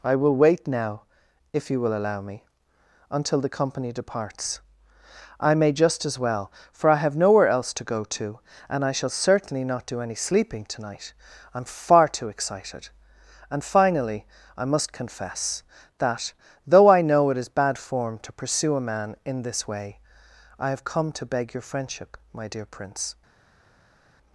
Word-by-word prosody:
I 130 - +2
will 140 +1 +3
wait 160 +4 +5
now, 115 -5 -4 0.5
if 150 0 -3
you 135 -2 -1
will 115 -3 0
allow 105 -1 -4
me, 100 +2 -13 0.7
until 145 +1 0
the 140 0 -4
company 135 -3 -4
departs; 115 -4 -6 0.8
I 150 +1 +4
may 155 -1 +4
just 165 +2 +2
as 140 -3 -3
well, 110 -6 -3 0.2
for 160 - +2
I 155 - +8
have 150 -1 -1
nowhere 195 +6 +7
else 125 -1 0
to - - -5
go 110 -2 -4
to, 105 +2 -7 0.3
and 140 +1 -3
I 135 0 0
shall 130 -1 -2
certainly 185 -3 +2
not 130 -2 -4
do 120 - -7
any 115 -1 -7
sleeping 180 - -1
tonight; 105 -2 -11 0.4
I'm 125 0 -8
far 170 +4 +6
too 120 -5 -6
excited. 100 - -8 0.6
And 145 +1 -4
finally, 140 - +2 0.3
I 125 - -5
must 145 +3 0
confess - - -6 0.3
that, - - -2 0.3
though 195 +3 +10
I 185 -3 +9
know 145 -2 +4
it 135 - 0
is 125 -1 -6
bad 140 -2 +1
form 115 -4 -5
to - - -15
pursue 145 +3 0
a 130 -3 -3
man 110 -1 -6
in 130 -2 -5
this 120 -3 -4
way, 100 -1 -9 0.6
I 135 +1 -2
have 135 - -6
come 160 -1 -2
to - - -9
beg 120 -2 -4
your 125 -2 -9
friendship, 135 -2 -8 0.2
my 110 -1 -11
dear 110 0 -10
prince. 100 -1 -8
130 Hz, 170 wpm, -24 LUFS, 115-150 Hz, 0.8 s, though